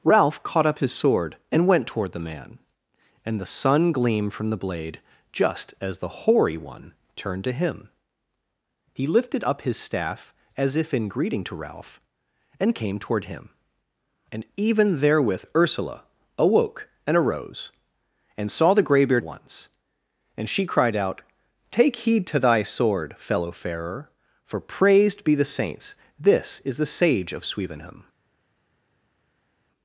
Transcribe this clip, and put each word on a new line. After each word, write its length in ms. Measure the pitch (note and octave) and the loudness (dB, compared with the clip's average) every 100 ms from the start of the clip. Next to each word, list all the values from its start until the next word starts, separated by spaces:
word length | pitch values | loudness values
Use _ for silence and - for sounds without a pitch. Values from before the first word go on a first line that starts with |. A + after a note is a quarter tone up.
Ralph 380 | - G#3+ D3 - | 6 4 4 0
caught 240 | - E3+ | -2 2
up 140 | D#3 D3+ | 2 0
his 140 | C3 | 0
sword 440 | - C#3+ G#2+ E2 - _ | 2 2 2 0 -8 _
and 160 | D#3+ F3+ | 2 4
went 180 | F3 | 4
toward 260 | A#2 A#2 F#2+ | 2 -4 -4
the 80 | E2+ | -4
man, 380 | E2 D#2 - - _ _ _ _ _ _ | -8 -8 -14 -20 _ _ _ _ _ _
and 160 | A2+ A2 | -6 -4
the 60 | |
sun 460 | F#2 - C3+ D3 F3 | -6 -2 2 4 4
gleamed 420 | C#3+ A#2+ G#2+ G#2 | 2 2 2 -2
from 160 | - A2 | -4 -4
the 80 | G#2+ | -2
blade 420 | F#2+ E2+ D#2+ - _ _ _ | -4 -4 -6 -10 _ _ _
just 440 | - - - - - | -2 -2 -2 -14 -8
as 200 | G2 F#2 | -6 -6
the 260 | F2 - | -8 -2
hoary 320 | - A#3 A2 D#2+ | 2 4 2 -2
one 360 | D2 B1 E2+ _ _ | -10 -16 -18 _ _
turned 280 | - G2+ F#2 | -12 -8 -6
to 80 | B2 | -6
him; 400 | B2+ E3+ E2 - _ _ _ _ _ _ _ _ _ _ | -2 -4 -4 -16 _ _ _ _ _ _ _ _ _ _
he 100 | - | -6
lifted 380 | C3+ G3+ B3 B3+ | 2 2 2 -4
up 180 | - C#3 | -2 -2
his 160 | C3 A2+ | -4 -4
staff 560 | - G2 D#2+ F#2 - _ _ - | -4 -4 -4 -6 -14 _ _ -4
as 180 | C#3 | -2
if 160 | C#3+ D#3 | 0 -2
in 160 | A#2+ G#2+ | -2 -2
greeting 360 | A#2+ F#3+ B2 | -4 -4 -4
to 120 | F2 | -6
Ralph, 460 | E2 D2+ D#2+ - - _ _ _ _ _ _ | -10 -10 -12 -18 -20 _ _ _ _ _ _
and 140 | G#3 | -2
came 240 | A#3 G#2+ G2 | -2 -4 -4
toward 280 | - A2+ | -2 -4
him, 260 | G2 D#2+ - _ _ _ _ _ _ _ _ | -2 -14 -16 _ _ _ _ _ _ _ _
and 120 | A2 - - | -12 -10 -4
even 440 | G#3+ G#3+ G#3 D3 | 0 2 2 4
therewith 440 | D3 D#3 A#2+ F#2+ - | 4 4 2 0 -2
Ursula 480 | E3 E3+ - D#2 A#1 _ _ _ | 0 2 0 -6 -8 _ _ _
awoke 540 | - E3 G#3+ G2 - - _ | 0 4 4 2 -4 -20 _
and 100 | - | 0
arose, 560 | E3+ C3 D2+ G1+ - - _ _ _ _ _ _ | 0 0 -2 -8 -14 -16 _ _ _ _ _ _
and 160 | - G#2 | -8 -6
saw 220 | - E3 | 2 4
the 80 | G3+ | 4
greybeard 420 | F3 C#3 B2 B2 | 4 4 4 2
once; 480 | E2 C#2+ - - - _ _ _ _ _ _ | 0 -14 -16 -16 -18 _ _ _ _ _ _
and 140 | - A2 | -10 -4
she 160 | - | -4
cried 320 | F#3 - A#2+ G#2 | 0 0 0 0
out: 240 | F#2+ - _ _ _ _ _ | -4 -6 _ _ _ _ _
"Take 240 | - C4+ | 2 2
heed 320 | - - A3+ F3+ | 2 0 2 0
to 120 | D3 | 2
thy 220 | B2+ A2+ | 4 2
sword, 540 | G2+ - A#2 G2 D2+ - | 0 0 0 0 -4 -12
fellow 360 | - G2+ E2+ | -4 -2 -2
farer, 580 | - F#2 E2 E2+ G#2+ D3+ _ _ _ | -6 -8 -6 -8 -10 -14 _ _ _
for, 140 | _ G2 | _ -8
praised 640 | - - G3 G3 G#3 - | -8 2 6 6 4 0
be 100 | - | 0
the 120 | D3 | 2
saints, 500 | C#3+ - G2 - - - _ _ | 2 0 -4 -6 -12 -14 _ _
this 400 | E3 E3 - - | 2 2 0 -6
is 100 | C#3 | -6
the 100 | C3 | -4
Sage 460 | D3+ - F3 A2+ F2 | -4 2 2 2 -2
of 140 | D#2+ | -8
Swevenham!" 580 | - - F2+ D2+ E2+ - - _ _ _ _ _ _ _ _ _ _ _ _ _ _ _ _ _ | -6 -6 -6 -8 -14 -18 -20 _ _ _ _ _ _ _ _ _ _ _ _ _ _ _ _ _